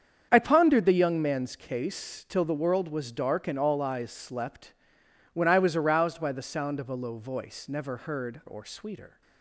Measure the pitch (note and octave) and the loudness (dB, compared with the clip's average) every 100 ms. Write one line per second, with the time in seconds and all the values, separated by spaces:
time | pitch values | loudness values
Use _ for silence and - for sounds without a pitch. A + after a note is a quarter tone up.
0 | _ _ _ A#3+ A#3 D#4 E4+ C4 F3+ F3+ | _ _ _ 4 6 6 8 6 4 4
1 | F3 E3 D3+ C3+ B2+ - - B2 D#3 - | 4 2 0 -2 -4 -10 -8 -6 -6 -8
2 | - - - F#3+ D#3+ D3 E3+ F#3 E3+ D3+ | -14 -16 -4 -2 0 0 2 0 0 -6
3 | B2 A#2+ B2+ E3+ - C3+ D3 C#3+ C#3 B2+ | -6 -4 0 0 -2 0 0 0 -2 -4
4 | A#2+ - - A#2+ A#2 - - _ _ _ | -8 -12 -10 -8 -8 -10 -20 _ _ _
5 | _ _ _ E3 E3+ F#3+ F#3 D#3+ D3+ D#3 | _ _ _ -2 4 4 4 2 2 2
6 | E3+ D#3 D#3 C3 - D#3+ C#3+ C#3+ B2+ B2+ | 0 -2 -6 -6 -8 -6 -6 -6 -6 -8
7 | B2 A#2 A2+ B2+ - - - C#3+ C#3 A#2+ | -8 -10 -8 -8 -8 -16 -10 -8 -8 -10
8 | - C#3+ B2 A#2 - G#2 - - G#3+ G3 | -8 -8 -8 -10 -16 -16 -14 -14 -12 -14
9 | - _ _ _ | -16 _ _ _